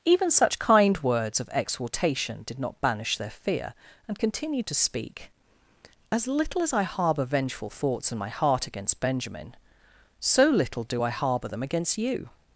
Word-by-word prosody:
Even 355 +1 +4
such - - +5
kind 205 -4 +6
words 115 -3 +1
of 125 - -8
exhortation 125 -2 -2
did 115 +4 -10
not 125 - -6
banish 110 0 0
their - - -7
fear, - - -5 0.3
and 210 - -7
continued 245 +2 -2
to - - -4
speak, - - -1 0.8
"As 225 +3 -1
little 315 +5 -1
as 320 - 0
I 205 -4 +2
harbor 160 -6 0
vengeful 130 -5 -3
thoughts 125 0 -3
in 115 - -5
my 100 - -5
heart 140 -5 +1
against 100 -1 -2
Benjamin, 125 -3 -4 0.6
so 265 +3 +6
little 125 - 0
do 120 0 -3
I 120 - +1
harbor 125 0 -2
them 115 - -7
against 165 +7 -1
you." 245 +4 -3
140 Hz, 165 wpm, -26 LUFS, -, 0.8 s, kind